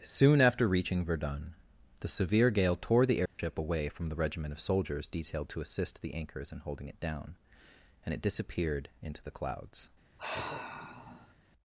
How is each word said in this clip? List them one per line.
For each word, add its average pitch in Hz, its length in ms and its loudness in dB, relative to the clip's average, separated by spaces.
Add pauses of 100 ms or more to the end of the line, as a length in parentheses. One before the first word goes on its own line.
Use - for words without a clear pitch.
Soon 143 380 6
after 123 260 4
reaching 92 380 2
Verdun 76 480 -2 (460)
the - 80 -2
severe 107 420 4
gale 98 260 4
tore 120 300 4
the 127 140 2
airship - 400 -2
away 78 280 0
from 82 220 -4
the 78 60 -4
regiment 78 360 -2
of 73 80 -8
soldiers 87 460 0
detailed 78 440 -4
to 80 120 -6
assist - 400 -2
the - 140 -8
anchors 76 360 -6
in 76 60 -10
holding 73 300 -8
it - 120 -14
down, 78 360 -6 (720)
and 80 80 -2
it 73 80 -6
disappeared 78 680 -2 (140)
into 76 200 -8
the - 80 -10
clouds. - 600 -8 (1800)